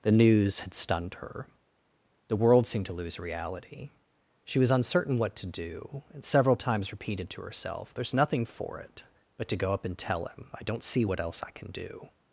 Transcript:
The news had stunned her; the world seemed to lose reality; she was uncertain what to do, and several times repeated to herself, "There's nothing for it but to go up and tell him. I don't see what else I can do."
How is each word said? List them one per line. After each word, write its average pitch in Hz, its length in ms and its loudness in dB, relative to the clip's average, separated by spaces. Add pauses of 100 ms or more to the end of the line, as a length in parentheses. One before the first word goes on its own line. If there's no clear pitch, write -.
The 110 80 4
news 110 500 8
had - 120 -10
stunned 87 420 -4
her; - 320 -12 (800)
the 110 80 0
world 117 300 8
seemed 101 220 -2
to 92 60 -8
lose 85 260 -6
reality; 85 720 -8 (520)
she - 140 -4
was 127 140 4
uncertain 131 480 2
what 110 160 -2
to - 100 -10
do, 85 560 -10 (100)
and 143 140 -16
several 135 300 6
times 110 360 -2
repeated 98 380 -6
to - 140 -12
herself, 90 500 -8
"There's - 200 -4
nothing 127 340 2
for - 320 -10
it - 240 -18 (340)
but 110 120 -6
to 107 60 0
go 95 180 0
up 98 120 -4
and 92 100 -4
tell 87 300 -4
him. - 300 -14
I - 80 -14
don't 113 200 -6
see 120 220 0
what 95 160 0
else 85 240 -6
I - 80 -12
can - 220 -14
do." - 380 -12 (220)